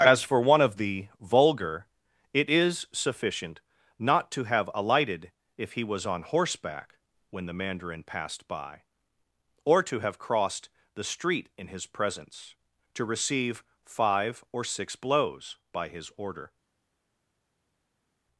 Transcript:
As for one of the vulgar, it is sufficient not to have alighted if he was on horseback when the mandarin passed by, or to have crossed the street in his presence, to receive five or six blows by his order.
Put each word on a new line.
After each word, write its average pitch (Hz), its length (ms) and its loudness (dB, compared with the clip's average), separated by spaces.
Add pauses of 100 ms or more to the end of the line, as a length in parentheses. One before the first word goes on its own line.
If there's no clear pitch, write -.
As 131 180 8
for 127 180 4
one 143 200 8
of 113 160 4
the 101 300 -4 (120)
vulgar, 101 680 2 (460)
it 143 160 2
is 170 420 2
sufficient 95 680 -4 (380)
not 143 320 2
to 131 140 -4
have 104 280 2
alighted 104 580 0 (260)
if 110 160 -8
he 120 100 -4
was 104 220 -4
on 90 180 -2
horseback 87 720 -4 (320)
when 92 160 -8
the 87 80 -6
mandarin 90 500 -6
passed - 440 -10
by, 73 340 -10 (840)
or 180 200 4
to 131 160 -4
have 104 180 -2
crossed - 520 -2 (260)
the 104 80 -8
street - 520 -4
in 92 120 -12
his 92 180 -10
presence, - 720 -6 (400)
to 123 100 -2
receive 120 580 -2 (220)
five 107 680 0
or 120 120 -4
six - 320 -6
blows 123 640 -2 (140)
by 85 160 -4
his 78 300 -12
order. 92 340 -10 (1900)